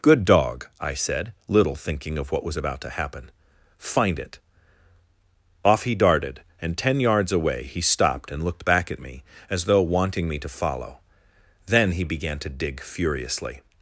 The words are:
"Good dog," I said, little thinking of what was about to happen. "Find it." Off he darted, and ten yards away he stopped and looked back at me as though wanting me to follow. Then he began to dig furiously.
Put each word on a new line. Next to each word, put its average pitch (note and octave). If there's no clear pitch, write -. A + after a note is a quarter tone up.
"Good D3
dog," C2
I D2+
said, C#2+
little F2+
thinking D#2
of C#2
what D2+
was E2
about C#2+
to -
happen. C#2+
"Find F#2+
it." -
Off G#2
he A#2+
darted, D#2
and E2
ten C3
yards G#2
away D2
he E2+
stopped -
and D2
looked E2+
back F2
at -
me B1+
as F2+
though G2+
wanting F#2
me D2+
to D2
follow. C2
Then A2
he F2
began D#2
to -
dig C2+
furiously. C2+